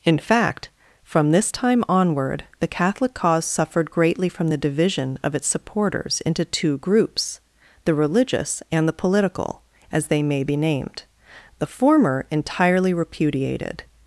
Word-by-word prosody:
In 165 -2 +4
fact, 225 +8 +1 0.3
from 155 -2 +2
this 185 +7 +4
time 245 -2 +2
onward 170 -7 +1
the 165 - 0
Catholic 200 +11 -1
cause 165 -2 +1
suffered 160 0 -1
greatly 170 +2 +1
from 170 -2 -3
the 155 -1 0
division 145 -2 -1
of - - -2
its 150 - -2
supporters 210 -3 -1
into 165 +2 -1
two 155 -3 -1
groups; 205 +7 0 0.4
the 165 -2 +2
religious 150 - +1
and 160 0 +1
the - - +2
political, 190 +1 -1 0.3
as 155 -1 0
they 155 -2 +1
may 145 -2 0
be 145 +1 -2
named. 150 -2 -2 0.6
The - - -3
former 255 - +3
entirely 180 +4 +2
repudiated 155 -5 -3
165 Hz, 145 wpm, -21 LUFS, 150-185 Hz, 0.6 s, In